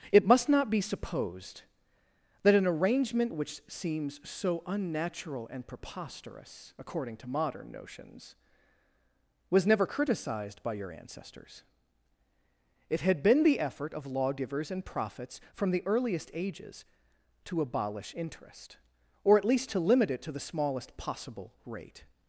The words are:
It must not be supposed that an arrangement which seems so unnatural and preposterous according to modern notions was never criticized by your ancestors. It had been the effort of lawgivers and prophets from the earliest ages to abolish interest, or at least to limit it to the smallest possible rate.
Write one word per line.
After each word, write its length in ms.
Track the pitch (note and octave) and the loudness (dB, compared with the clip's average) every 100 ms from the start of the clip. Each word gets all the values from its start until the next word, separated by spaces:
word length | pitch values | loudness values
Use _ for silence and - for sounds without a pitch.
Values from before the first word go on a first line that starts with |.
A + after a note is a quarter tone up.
| - | 6
It 160 | - E3+ | 6 8
must 220 | B3+ - | 6 6
not 200 | C#4+ B3+ | 2 4
be 120 | G#3+ | 0
supposed 800 | - - - D#3 G2+ F#2 - - - _ _ _ _ _ _ _ | 0 -6 -4 -2 -2 -4 -14 -18 -20 _ _ _ _ _ _ _
that 120 | G3+ | 6
an 120 | G3+ F#3 | 6 4
arrangement 680 | D#3+ F#3+ C4 B3+ A#3 A#3 | 4 4 4 2 0 0
which 260 | D#3 D3 - - | -2 -4 -6 -14
seems 520 | - F3 D#3 D3 - - | -6 -4 -2 -4 -6 -14
so 360 | - F#3+ E3+ | -4 -2 -2
unnatural 800 | F3+ G3+ F#3 D#3 E3+ - E3 C3+ A2+ | -2 -4 -2 -2 -4 -6 -8 -6 -6
and 160 | C3+ B2 | -8 -10
preposterous 1040 | B2 - - D3 - A2+ G#2+ - - - - | -12 -10 -8 -10 -10 -14 -14 -16 -20 -20 -16
according 380 | C3 E3 B2 A2 | -6 -4 -4 -8
to 100 | B2 | -4
modern 440 | C#3 D#3 G#2+ A2+ | -2 -2 -4 -12
notions 640 | A2+ G2 - - - - _ _ _ _ _ _ _ _ _ _ _ _ | -12 -12 -14 -16 -18 -20 _ _ _ _ _ _ _ _ _ _ _ _
was 180 | F#3+ F3 | 2 4
never 180 | A3 | 2
criticized 800 | G3 - C#4+ G#3 - A2 G#2 - | 2 0 0 0 -2 -6 -6 -6
by 100 | A#2 | -6
your 180 | G#2+ F#2+ | -4 -6
ancestors. 720 | E2 - - - - - - _ _ _ _ _ _ _ _ _ _ _ _ _ | -10 -16 -18 -18 -20 -20 -20 _ _ _ _ _ _ _ _ _ _ _ _ _
It 120 | D3+ | 0
had 200 | E3+ E3 | 2 4
been 220 | E3 C#4 | 6 8
the 160 | D#4 C4+ | 8 6
effort 340 | C#3+ - D3+ | 0 -2 -6
of 140 | D#3 C3+ | -6 -4
lawgivers 640 | C3 C3 C#3 B2+ C#3 D3+ | 0 0 0 -2 -2 -4
and 140 | F#3+ | -6
prophets 540 | - D3 G#2+ - B2+ - - | -4 -4 -4 -6 -12 -12 -18
from 180 | - G3 | -2 0
the 120 | F3+ | 2
earliest 460 | F#3 A3 B3 E3 - | 2 0 2 -2 -4
ages 500 | E3 F#3+ - G2+ - - _ _ _ _ _ | -4 -4 -6 -14 -16 -20 _ _ _ _ _
to 160 | - E3+ | -4 -2
abolish 540 | C#3 B2+ G#2 G#2 G2 F3 | 0 0 -2 -4 -8 -6
interest, 640 | E3 - - - - - _ _ _ _ | -6 -8 -20 -20 -20 -20 _ _ _ _
or 160 | G3 G#3 | 6 6
at 60 | |
least 260 | G3+ B3+ - | 6 0 0
to 100 | G3 | -2
limit 300 | E3 B3+ G#3 | 4 4 4
it 120 | B2+ | 0
to 100 | - | -6
the 80 | C#3 | -8
smallest 560 | - D#3+ D3 C3 - - | -6 -2 -2 -2 -8 -10
possible 580 | - C3+ - G#2 F#2+ _ - | -8 -8 -10 -12 -14 _ -12
rate. 380 | G#2+ - - - _ | -12 -12 -20 -20 _